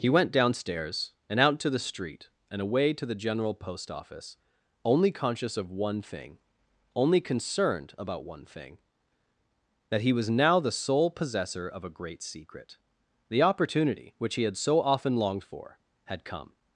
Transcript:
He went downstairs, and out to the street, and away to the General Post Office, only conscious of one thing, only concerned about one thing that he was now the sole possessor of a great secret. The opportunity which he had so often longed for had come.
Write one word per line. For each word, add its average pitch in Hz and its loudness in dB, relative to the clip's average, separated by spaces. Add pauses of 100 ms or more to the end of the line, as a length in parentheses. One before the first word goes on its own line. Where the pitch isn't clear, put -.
He 127 2
went 156 4
downstairs, 101 0 (180)
and 107 0
out 147 4
to 156 0
the 131 0
street, - -8 (200)
and 101 -6
away 123 2
to 147 -6
the 117 -4
General 110 0
Post - -10
Office, - -12 (480)
only 165 6
conscious 120 -4
of 95 -4
one 104 -2
thing, 67 -14 (560)
only 160 4
concerned 120 -2
about 92 -6
one 76 -12
thing 69 -16 (1120)
that 110 0
he 127 2
was 117 2
now 147 4
the 135 0
sole 147 0
possessor 98 -6
of 92 -10
a 90 -8
great 82 -12
secret. - -16 (520)
The 120 4
opportunity 156 2
which 117 -2
he - -2
had 107 0
so 151 2
often 135 2
longed 98 0
for - -16 (280)
had 90 -8
come. - -10 (220)